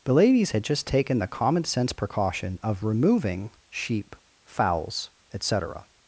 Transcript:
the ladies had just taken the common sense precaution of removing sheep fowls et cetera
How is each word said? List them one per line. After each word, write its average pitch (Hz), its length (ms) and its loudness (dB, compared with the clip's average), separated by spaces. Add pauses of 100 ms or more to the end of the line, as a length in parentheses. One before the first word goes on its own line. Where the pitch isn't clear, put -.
the 127 100 0
ladies 220 380 6
had 107 120 0
just - 240 -4
taken 135 320 2
the 92 80 0
common 160 360 0
sense 127 300 -2
precaution 92 680 -2
of 104 220 -2
removing 110 640 0 (180)
sheep - 480 -6 (300)
fowls - 640 -2 (240)
et - 80 -8
cetera - 440 -4 (220)